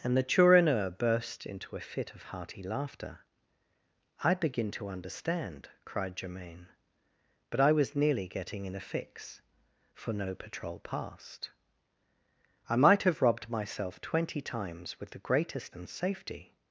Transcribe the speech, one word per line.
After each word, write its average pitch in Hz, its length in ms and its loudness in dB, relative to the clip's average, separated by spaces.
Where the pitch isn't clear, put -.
And 127 140 4
the 131 100 4
Chourineur 170 600 8
burst 113 560 0
into - 300 -8
a 92 40 -4
fit - 360 -6
of - 80 -16
hearty 92 400 -10
laughter. 95 560 -4
"I 160 100 4
begin 123 380 0
to 104 160 -6
understand," 92 840 -4
cried 95 300 -4
Germain. 90 520 -10
"But - 100 0
I 139 120 8
was 151 240 2
nearly 143 320 2
getting 98 400 -6
in 95 100 -4
a 98 40 -4
'fix,' - 600 -8
for - 200 -6
no 95 220 -2
patrol - 440 -8
passed. - 720 -10
I 120 60 2
might 170 280 6
have 175 180 2
robbed 117 280 4
myself 104 520 -4
twenty 165 400 -2
times 90 580 -6
with - 120 -10
the - 80 -12
greatest - 560 -2
and 90 140 -10
safety. - 680 -6